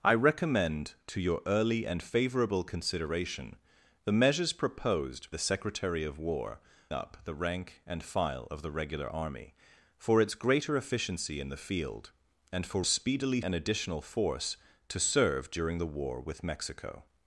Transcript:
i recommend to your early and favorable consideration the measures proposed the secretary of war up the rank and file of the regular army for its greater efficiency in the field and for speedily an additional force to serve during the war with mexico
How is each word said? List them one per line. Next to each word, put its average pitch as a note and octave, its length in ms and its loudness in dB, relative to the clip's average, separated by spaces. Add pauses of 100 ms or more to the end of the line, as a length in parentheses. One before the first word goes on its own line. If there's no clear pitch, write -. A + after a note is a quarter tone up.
i A2+ 120 8
recommend A#2 800 2 (120)
to - 140 -4
your F2 240 2
early A2 400 2
and F2 160 -2
favorable A#2+ 640 0
consideration E2 920 -4 (460)
the G#2 80 0
measures C#3+ 400 4
proposed D2+ 800 -2
the E2 80 -8
secretary F#2+ 640 -2
of D2+ 140 -4
war C#2 420 -4 (340)
up - 320 -6
the E2 100 -6
rank F2 500 -4
and E2 160 -6
file C#2+ 500 -2
of D2 120 -6
the D#2 80 -4
regular D2+ 380 -4
army D2+ 440 -6 (440)
for A2 240 6
its G#2 120 4
greater C#3+ 440 2
efficiency F2+ 640 -4
in C2+ 80 -6
the C#2 80 -6
field C2+ 560 -4 (400)
and F#2 120 -2
for F#2 200 -2
speedily C3 600 0
an F#2 100 0
additional E2+ 480 -2
force D#2+ 560 -2 (320)
to - 100 -4
serve D#2 520 4
during E2 260 0
the E2 160 -2
war C2+ 260 -4
with D2 240 -8
mexico - 600 -6 (240)